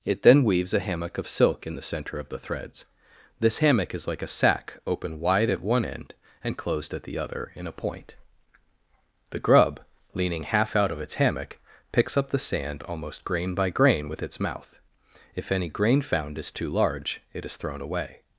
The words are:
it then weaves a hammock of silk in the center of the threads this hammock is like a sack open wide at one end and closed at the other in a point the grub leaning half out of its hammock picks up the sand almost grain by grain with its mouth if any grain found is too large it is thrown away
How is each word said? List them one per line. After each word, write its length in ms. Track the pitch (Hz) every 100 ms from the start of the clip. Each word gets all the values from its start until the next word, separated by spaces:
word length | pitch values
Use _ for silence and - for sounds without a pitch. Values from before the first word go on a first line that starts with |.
it 200 | - 98
then 200 | 117 143
weaves 300 | 120 90 90
a 60 | 104
hammock 380 | 98 85 85 -
of 120 | -
silk 380 | - 113 - 82
in 80 |
the 60 | 76
center 360 | - 78 73 73
of 120 | 71
the 100 | 64
threads 460 | - 73 - - - _ _ - _ _
this 200 | 113 -
hammock 340 | 151 120 87
is 140 | 87 -
like 160 | 80
a 40 | -
sack 520 | - 123 82 - - -
open 320 | 92 87 80
wide 300 | 85 95 113
at 120 | 98
one 240 | 92 123
end 280 | 80 67 - - _ _
and 140 | - -
closed 360 | - 78 73
at 100 | 78
the 140 | - 78
other 340 | 76 - 65
in 120 | - 87
a 40 |
point 440 | - 104 - - - - _ _ _ _ _ _ _ _ _ _
the 100 | -
grub 400 | - 135 76 73 - _ _
leaning 300 | - 90 82
half 320 | 78 107 110
out 160 | 107 98
of 100 | 76
its 140 | 76
hammock 440 | - 135 69 69 - _ - _
picks 260 | - - -
up 140 | 135
the 80 | 135
sand 440 | - 85 69 73
almost 420 | - 82 78 -
grain 280 | - 87 90
by 160 | 90 95
grain 400 | 90 135 82 76
with 140 | 78
its 180 | 80 -
mouth 400 | 90 - - - _ _ _ - - -
if 160 | -
any 160 | 95 87
grain 340 | - 107 135
found 360 | 139 82 76 76
is 140 | 76
too 180 | - 80
large 520 | 90 95 71 69 - _
it 120 | 87 76
is 100 | -
thrown 260 | 78 71
away 400 | 71 87 73 - _